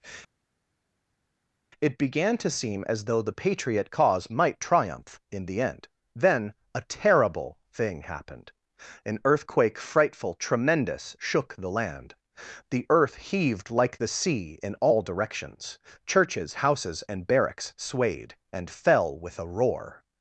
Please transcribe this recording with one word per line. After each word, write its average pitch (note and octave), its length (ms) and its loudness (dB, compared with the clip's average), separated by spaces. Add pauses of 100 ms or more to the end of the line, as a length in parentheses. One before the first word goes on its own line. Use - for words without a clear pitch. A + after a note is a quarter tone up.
(1800)
It D3 160 0
began D3+ 480 0
to D#3 60 0
seem G2+ 360 -4
as G#2+ 200 -4
though A2+ 160 2
the G#2+ 100 -4
Patriot A#2+ 580 -2
cause G2+ 380 2
might D3 320 0
triumph G2+ 580 -2 (120)
in F#2+ 160 -8
the F#2+ 160 -2
end. - 260 -6 (260)
Then A#2+ 380 2 (220)
a B2 140 -4
terrible G#2 680 2 (140)
thing G2 300 -4
happened. C#2+ 500 -12 (540)
An G#2+ 200 -4
earthquake C3+ 540 4
frightful, C#3+ 560 0
tremendous B2 880 0
shook - 340 -2
the F#2 160 -8
land. E2+ 440 -6 (560)
The B2 180 0
earth D3+ 260 4
heaved C#3 560 -2
like A#2+ 280 2
the A2+ 120 -2
sea F#2+ 500 -2
in G2 200 -6
all A#2 220 4
directions. - 760 -6 (260)
Churches, G2+ 500 0
houses, C3+ 520 0
and F#2 220 -8
barracks - 480 0
swayed, F#2+ 580 -2 (160)
and F#2 180 -8
fell F#2 480 2
with E2+ 220 -10
a E2+ 80 -6
roar. G#2 560 -2 (180)